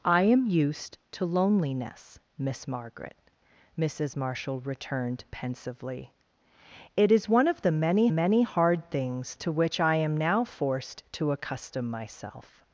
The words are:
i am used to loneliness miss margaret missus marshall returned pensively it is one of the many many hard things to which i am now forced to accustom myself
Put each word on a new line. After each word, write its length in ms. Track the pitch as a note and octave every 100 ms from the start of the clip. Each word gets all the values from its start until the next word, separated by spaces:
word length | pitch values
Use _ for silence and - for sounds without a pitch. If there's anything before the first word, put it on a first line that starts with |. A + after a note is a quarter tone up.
i 180 | F3 F3
am 240 | G3 B3+ B3
used 500 | E3+ D3 D3+ - - _
to 140 | -
loneliness 920 | F3 F3+ F#3+ G#3 D3 C3 B2 - - - _
miss 320 | - C3+ B2+ -
margaret 500 | B2 A#2 - - - _ _ _ _ _ -
missus 380 | D#3+ - D3
marshall 440 | C#3+ C3 B2+ - C3
returned 680 | C3 C3 - C3 B2 B2+ -
pensively 840 | - B2+ B2 - A#2+ B2+ B2+ C3 _ _ _ _ _ - - - -
it 140 | G#3
is 180 | A3 -
one 180 | A3+ D4+
of 140 | -
the 100 | F#3
many 360 | D#3 D#3+ G3 A#3
many 360 | D#3+ F3 A3+
hard 500 | A#3 - E3+ E3+ -
things 460 | C#3+ B2+ B2+ B2+ -
to 160 | F3+
which 260 | D#3 E3 -
i 160 | D#3+
am 220 | D#3+ D#3 D3+
now 260 | D#3+ G#3
forced 600 | A#3+ - C#3 C3 - - _
to 180 | - D3+
accustom 580 | C#3+ - C3 - C3+ A#2+
myself 720 | A2+ A2 - G#2 A#2 - _ _